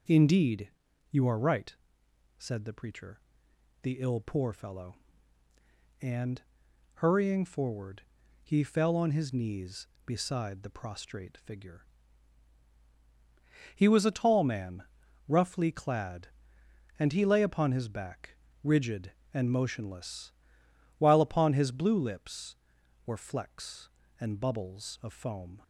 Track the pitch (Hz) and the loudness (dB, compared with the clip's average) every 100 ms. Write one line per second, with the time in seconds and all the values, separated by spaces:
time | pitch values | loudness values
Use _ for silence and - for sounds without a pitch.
0 | - 160 147 190 139 104 101 _ _ _ | 6 8 8 6 4 -2 -8 _ _ _
1 | _ 143 123 113 139 131 - - _ _ | _ 2 2 2 2 0 -4 -20 _ _
2 | _ _ _ _ - 117 110 104 117 - | _ _ _ _ -8 -8 -8 -12 -14 -14
3 | 95 98 _ _ _ _ _ _ 131 127 | -18 -20 _ _ _ _ _ _ -8 -4
4 | 127 117 - 151 123 104 101 95 90 - | -2 -2 -2 -2 -2 -6 -12 -12 -14 -18
5 | _ _ _ _ _ _ _ _ _ _ | _ _ _ _ _ _ _ _ _ _
6 | 131 120 123 123 _ _ _ _ _ - | -6 -4 -4 -6 _ _ _ _ _ 0
7 | 165 196 196 196 180 - 131 104 98 98 | 2 4 2 0 -2 -2 -4 -4 -10 -16
8 | _ _ _ _ - 151 139 160 160 170 | _ _ _ _ -2 0 0 0 2 2
9 | 165 147 147 127 113 101 92 92 - _ | 0 0 -2 -2 -2 -4 -8 -12 -18 _
10 | - 113 - 131 107 95 101 - 113 101 | -8 -6 -4 -4 -4 -8 -14 -12 -12 -10
11 | - 104 92 - - 104 95 85 _ _ | -10 -10 -12 -16 -14 -14 -14 -20 _ _
12 | _ _ _ _ _ _ _ _ _ _ | _ _ _ _ _ _ _ _ _ _
13 | _ _ _ _ _ - - - 202 220 | _ _ _ _ _ -20 -20 2 6 6
14 | 214 - 233 220 143 104 92 90 - _ | 4 2 4 4 2 -2 -6 -12 -16 _
15 | _ _ - 160 180 - 165 - - 120 | _ _ 0 2 2 0 -2 -2 -4 -4
16 | 95 87 - - - _ - - - - | -4 -10 -16 -20 -20 _ -20 -20 -20 0
17 | 151 165 196 208 202 - 147 127 117 104 | 0 2 4 4 2 2 0 0 -4 -10
18 | 92 - - _ _ _ 143 151 120 104 | -12 -14 -20 _ _ _ 2 2 2 -6
19 | 95 _ _ 139 123 127 127 - 104 92 | -10 _ _ -2 0 2 0 -4 -10 -10
20 | - - - _ _ _ _ _ _ _ | -12 -14 -16 _ _ _ _ _ _ _
21 | 151 156 151 170 160 139 139 127 185 214 | 6 8 6 4 4 4 0 0 0 2
22 | 123 92 - - - - _ _ _ _ | -2 -6 -12 -14 -14 -18 _ _ _ _
23 | - 113 - 131 - - - - - _ | -10 -10 -6 -6 -8 -14 -16 -16 -20 _
24 | _ _ 117 101 127 113 92 95 - - | _ _ -6 -2 -4 -4 -8 -12 -14 -12
25 | 110 - 127 101 87 95 | -14 -8 -8 -8 -12 -16